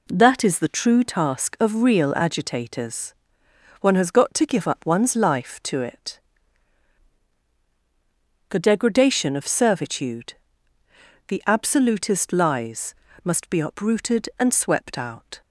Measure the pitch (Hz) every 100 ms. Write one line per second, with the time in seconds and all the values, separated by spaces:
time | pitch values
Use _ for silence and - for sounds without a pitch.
0 | - 180 240 262 208 - 160 - 240 240
1 | 247 - 151 131 - - 226 220 247 202
2 | 143 139 165 - - 127 117 - 117 -
3 | - _ _ _ _ _ _ _ 196 185
4 | 180 233 - - 302 226 170 - 160 175
5 | 247 233 190 135 - - - 139 120 -
6 | - - _ _ _ _ _ _ _ _
7 | _ _ _ _ _ _ _ _ _ _
8 | _ _ _ _ _ 190 214 208 240 196
9 | 269 - 156 139 - - 233 180 147 -
10 | 131 117 - - _ _ _ _ _ _
11 | - _ - 196 - 220 - 294 247 214
12 | - 190 - 175 170 131 113 113 - _
13 | _ - - 175 - 175 151 - 208 226
14 | - 233 - - 247 - - 160 - -
15 | 120 117 _ - _